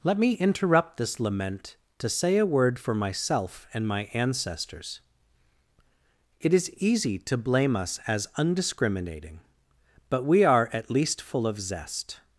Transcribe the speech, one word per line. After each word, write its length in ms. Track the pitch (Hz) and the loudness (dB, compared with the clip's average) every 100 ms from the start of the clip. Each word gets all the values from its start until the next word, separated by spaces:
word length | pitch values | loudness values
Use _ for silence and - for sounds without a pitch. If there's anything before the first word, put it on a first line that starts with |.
Let 140 | 160 202 | 0 2
me 160 | 240 | 2
interrupt 640 | 233 185 190 190 165 - - | 2 2 2 4 4 4 -6
this 240 | 117 - | -6 -2
lament 560 | 110 98 95 98 - - _ _ | -2 0 -4 -6 -12 -20 _ _
to 100 | 113 | -4
say 300 | - 175 202 | -2 2 2
a 80 | 208 | 2
word 340 | 139 127 123 | 4 4 2
for 140 | - | -4
myself 720 | 107 101 92 - 139 92 - - | -2 -2 -4 -2 -2 -2 -10 -10
and 120 | 113 110 | -4 -2
my 220 | 101 104 | -2 -4
ancestors. 880 | 117 123 127 95 82 - - - - _ _ _ _ _ _ _ _ _ _ _ _ _ _ | -2 -2 -2 -6 -8 -10 -12 -14 -16 _ _ _ _ _ _ _ _ _ _ _ _ _ _
It 140 | 160 | 2
is 180 | 180 175 - | 2 2 -2
easy 400 | 196 233 127 95 | 0 0 0 -4
to 180 | - 127 | -4 -4
blame 400 | 120 127 139 107 | 2 2 2 0
us 240 | 90 - - | -2 -6 -4
as 200 | 107 101 - | -4 -4 -2
undiscriminating, 1040 | 160 180 180 - 113 95 87 78 78 80 _ _ _ _ _ _ _ | 0 0 -2 -2 -2 0 -6 -10 -14 -18 _ _ _ _ _ _ _
but 160 | 131 | -4
we 180 | 135 185 | 4 6
are 280 | 185 123 117 | 6 6 4
at 180 | 117 - | -4 -2
least 300 | 131 156 - | 0 0 -4
full 260 | - 131 113 | -4 -2 -2
of 140 | 104 | -4
zest. 600 | 95 90 - - - - _ | -8 -8 -8 -12 -12 -18 _